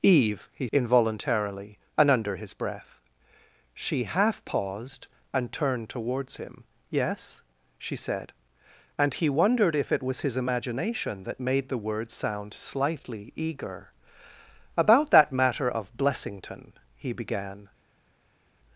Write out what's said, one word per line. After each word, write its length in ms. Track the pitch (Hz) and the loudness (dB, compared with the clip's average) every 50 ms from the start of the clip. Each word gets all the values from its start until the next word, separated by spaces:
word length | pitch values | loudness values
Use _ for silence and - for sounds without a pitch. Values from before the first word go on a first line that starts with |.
| - | 8
"Eve" 460 | 202 185 151 120 107 104 - - - _ | 8 8 8 6 4 0 -4 -8 -20 _
he 120 | - 139 110 | -6 -4 0
involuntarily 1040 | - 143 123 107 123 123 113 113 110 104 - 143 120 107 104 101 98 98 101 104 104 _ _ _ _ | 2 0 4 6 6 6 6 4 0 -2 -2 0 0 2 0 -2 -4 -6 -10 -12 -16 _ _ _ _
and 120 | - 147 143 | 4 6 6
under 280 | 135 117 107 104 98 | 6 4 2 -2 -4
his 160 | 90 104 98 - | -4 -6 -10 -8
breath. 420 | _ 117 104 101 104 - - - _ _ _ _ _ _ _ _ _ _ _ _ _ _ _ _ | _ -4 -4 -4 -6 -12 -20 -20 _ _ _ _ _ _ _ _ _ _ _ _ _ _ _ _
She 320 | - - - - 131 117 | -10 -6 -4 -2 -2 -2
half 400 | 95 - 180 202 226 214 - _ | -2 0 2 2 2 0 -4 _
paused 640 | - - 120 98 98 95 107 120 131 - - - _ _ _ _ _ - | -2 -2 -2 -2 -2 -4 -6 -8 -10 -12 -16 -18 _ _ _ _ _ -2
and 180 | 135 123 117 | -2 -2 -2
turned 380 | - - 151 139 127 120 113 - | -4 -2 -2 0 0 -2 -6 -6
towards 480 | - 127 113 117 127 135 135 - - | -8 -6 -4 -2 -4 -4 -4 -8 -8
him. 260 | - 107 107 - - - _ _ _ _ _ | -10 -10 -12 -12 -18 -20 _ _ _ _ _
"Yes?" 520 | 156 143 123 147 202 - - - - - _ _ _ _ _ _ _ | -2 -2 0 -2 -2 -6 -6 -8 -10 -16 _ _ _ _ _ _ _
she 200 | _ - - - | _ -10 -8 -8
said; 340 | - - - 107 98 - - _ _ _ _ _ _ _ - - - _ _ _ | -6 -4 -4 -4 -4 -4 -10 _ _ _ _ _ _ _ -20 -20 -20 _ _ _
and 180 | - 143 143 - | 0 0 0 2
he 120 | - 170 | 0 0
wondered 480 | 147 135 151 175 220 247 240 214 170 147 | 2 4 4 4 4 4 4 2 2 2
if 160 | 151 139 - | 0 0 0
it 100 | 160 135 | 0 0
was 200 | 135 127 127 - | 0 -2 -2 -2
his 160 | - 139 110 | -2 -2 -2
imagination 880 | 127 123 127 123 123 113 127 117 123 160 220 233 - - 131 104 98 95 | 0 -2 0 -2 -2 -2 -4 -4 -2 -4 -4 -4 -4 -6 -6 -6 -6 -8
that 160 | 117 110 - | -8 -6 -4
made 260 | 127 127 135 139 131 | -2 0 0 0 -2
the 100 | 135 139 | -2 -6
word 340 | 117 104 107 107 107 113 110 | -4 -2 -4 -4 -4 -4 -6
sound 420 | - - - 117 107 104 104 104 - | -6 -4 -4 -4 -4 -4 -8 -10 -10
slightly 800 | - - - - 139 135 156 165 - - - 120 104 101 117 _ | -8 -8 -6 -2 0 0 0 -2 -4 -8 -10 -10 -10 -10 -12 _
eager. 560 | - 160 160 151 - 123 98 92 92 92 - _ _ _ - - - - - - - - - - - - - - | -6 -4 -4 -4 -6 -8 -8 -10 -10 -14 -18 _ _ _ -20 -20 -20 -20 -20 -20 -20 -20 -20 -20 -20 -20 -4 -2
"About 340 | - 160 143 226 277 302 - | 2 6 6 6 6 6 8
that 220 | - 160 151 - 131 | 8 6 6 6 2
matter 360 | 127 131 127 117 - 139 123 | 2 2 2 2 0 -2 -2
of 220 | 113 113 107 - - | -2 -2 -6 -6 -6
Blessington" 760 | - 139 139 131 - - 113 101 98 - - 104 - - - _ - _ _ _ | 0 0 0 0 0 -6 -6 -8 -10 -12 -12 -14 -14 -14 -20 _ -20 _ _ _
he 140 | _ - 131 | _ -8 -6
began. 560 | 113 98 110 - 117 101 98 98 98 101 104 101 _ _ _ _ _ _ _ _ _ _ _ _ _ _ _ _ _ _ _ _ _ | -6 -6 -6 -4 -4 -4 -4 -8 -10 -12 -16 -20 _ _ _ _ _ _ _ _ _ _ _ _ _ _ _ _ _ _ _ _ _